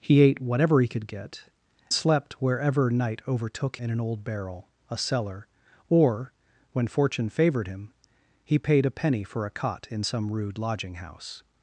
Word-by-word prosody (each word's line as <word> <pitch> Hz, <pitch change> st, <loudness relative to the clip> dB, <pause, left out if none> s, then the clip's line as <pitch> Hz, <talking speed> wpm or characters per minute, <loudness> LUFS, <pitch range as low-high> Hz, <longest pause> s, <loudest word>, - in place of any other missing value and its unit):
He 145 Hz, -2 st, +7 dB
ate 135 Hz, -1 st, +7 dB
whatever 135 Hz, +4 st, +4 dB
he 125 Hz, -, +3 dB
could 115 Hz, -2 st, -6 dB
get, 100 Hz, -2 st, -12 dB, 0.5 s
slept 150 Hz, -3 st, +2 dB
wherever 130 Hz, +1 st, +2 dB
night 120 Hz, -2 st, -1 dB
overtook 125 Hz, +1 st, -3 dB
in 120 Hz, -1 st, -5 dB
an 115 Hz, +1 st, -2 dB
old 115 Hz, -2 st, -4 dB
barrel, 95 Hz, -3 st, -8 dB, 0.2 s
a 115 Hz, -, -6 dB
cellar, 105 Hz, -5 st, -3 dB, 0.4 s
or, 135 Hz, -6 st, +4 dB, 0.4 s
when 125 Hz, -2 st, 0 dB
fortune 130 Hz, -3 st, 0 dB
favored 135 Hz, -, +2 dB
him, 95 Hz, +2 st, -11 dB, 0.6 s
he 150 Hz, -, +3 dB
paid 145 Hz, -2 st, +3 dB
a 135 Hz, -, +2 dB
penny 130 Hz, -5 st, -1 dB
for 110 Hz, +2 st, -5 dB
a 105 Hz, -, -7 dB
cot -, -, -5 dB
in 105 Hz, -2 st, -5 dB
some 105 Hz, 0 st, -2 dB
rude 105 Hz, -1 st, -5 dB
lodging 110 Hz, -5 st, -4 dB
house. 85 Hz, -1 st, -13 dB
120 Hz, 170 wpm, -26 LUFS, 105-135 Hz, 0.6 s, He